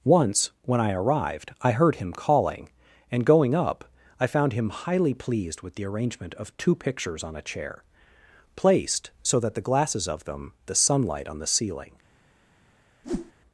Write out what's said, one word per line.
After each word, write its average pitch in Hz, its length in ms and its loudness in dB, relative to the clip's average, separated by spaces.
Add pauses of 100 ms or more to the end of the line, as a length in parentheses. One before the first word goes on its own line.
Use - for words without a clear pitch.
Once, 131 460 4 (140)
when 123 180 0
I 104 120 0
arrived, 92 580 -2 (100)
I 123 120 4
heard 143 240 2
him 90 140 -6
calling, 104 580 0 (420)
and 120 120 0
going 147 300 6
up 147 320 0 (340)
I 127 60 2
found 143 280 2
him 110 160 -2
highly 170 440 -2
pleased 107 480 -4
with 90 140 -14
the 101 100 -6
arrangement 104 500 -6
of - 220 -12
two 175 180 2
pictures 90 480 -6
on 80 120 -10
a 76 60 -8
chair, - 420 -10 (720)
placed - 560 2 (100)
so - 180 2
that 110 140 -2
the 104 140 -6
glasses 127 400 0
of 76 180 -6
them 71 280 -10 (140)
the 95 80 -8
sunlight 95 540 2
on 76 100 -10
the 78 80 -8
ceiling. 87 480 -4 (1600)